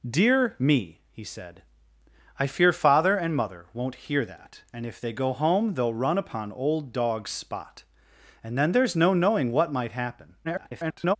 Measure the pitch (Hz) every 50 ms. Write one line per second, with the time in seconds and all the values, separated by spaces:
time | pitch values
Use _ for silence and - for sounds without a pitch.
0 | - 123 113 151 208 240 262 269 254 220 - - 123 143 151 127 98 82 82 _
1 | _ _ _ - 107 - - 110 92 87 - - _ _ _ _ _ _ _ _
2 | _ _ _ _ _ - _ - 139 139 - - 175 180 160 - - 147 139 151
3 | 165 185 202 196 170 165 160 135 110 95 92 87 87 - - 117 123 131 123 -
4 | - - 143 143 120 90 87 - - - - - _ _ - 117 117 117 104 -
5 | - 120 117 120 135 131 131 123 151 160 180 202 226 226 175 127 123 117 113 113
6 | 127 139 170 196 190 - - 113 107 104 101 - 131 147 156 160 147 127 113 131
7 | 120 117 110 110 104 - - - - _ 107 95 82 - _ - - _ _ _
8 | _ _ _ _ - - _ _ - 113 120 131 147 160 185 247 262 233 - 165
9 | 165 185 190 175 175 202 226 196 135 120 117 139 170 156 147 127 120 113 101 123
10 | 123 120 - - 78 78 87 _ _ 160 - - - - 123 - 165 160 - -
11 | - 175 202